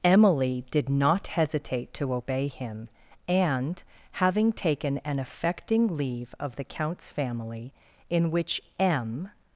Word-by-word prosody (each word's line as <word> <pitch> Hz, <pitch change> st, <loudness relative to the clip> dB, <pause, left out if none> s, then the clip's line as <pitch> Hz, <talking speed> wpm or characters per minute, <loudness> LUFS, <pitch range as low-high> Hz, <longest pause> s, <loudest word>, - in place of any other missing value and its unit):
Emily 165 Hz, -, +6 dB
did 145 Hz, -3 st, +1 dB
not 140 Hz, +7 st, +3 dB
hesitate 150 Hz, -6 st, -1 dB
to 135 Hz, -3 st, -2 dB
obey 130 Hz, +2 st, -1 dB
him, 120 Hz, -4 st, -8 dB, 0.4 s
and, 175 Hz, -3 st, +1 dB, 0.3 s
having 210 Hz, +5 st, +4 dB
taken 150 Hz, -8 st, 0 dB
an 145 Hz, -2 st, -3 dB
affecting 175 Hz, -, 0 dB
leave 125 Hz, -4 st, -4 dB
of 140 Hz, -4 st, -5 dB
the 140 Hz, -, -5 dB
Count's 155 Hz, +5 st, -4 dB
family, 120 Hz, -2 st, -5 dB, 0.4 s
in 170 Hz, -1 st, +2 dB
which 170 Hz, 0 st, 0 dB, 0.2 s
M. 155 Hz, -, +1 dB
145 Hz, 125 wpm, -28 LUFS, 130-175 Hz, 0.4 s, Emily